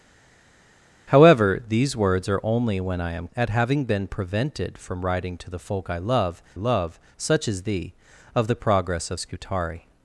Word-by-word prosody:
However, 135 - +9
these 125 +5 0
words 95 -1 +1
are 100 -1 +1
only 110 -3 0
when 90 -1 -4
I 85 0 -4
am 85 0 -9
at 120 -2 0
having 120 +6 +1
been 105 -6 -2
prevented 105 +10 -5
from 95 0 -9
writing 90 -1 -3
to 90 - -15
the 90 - -9
folk 95 +1 -7
I 85 -1 -4
love 105 -4 -1
love, 95 -4 -2 0.2
such 155 0 +1
as 95 -6 -4
thee, 95 -6 -5 0.4
of 120 -2 +1
the 120 - +1
progress 95 -5 0
of - - -6
Scutari. 85 -4 -7
100 Hz, 165 wpm, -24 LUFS, 90-120 Hz, 0.4 s, However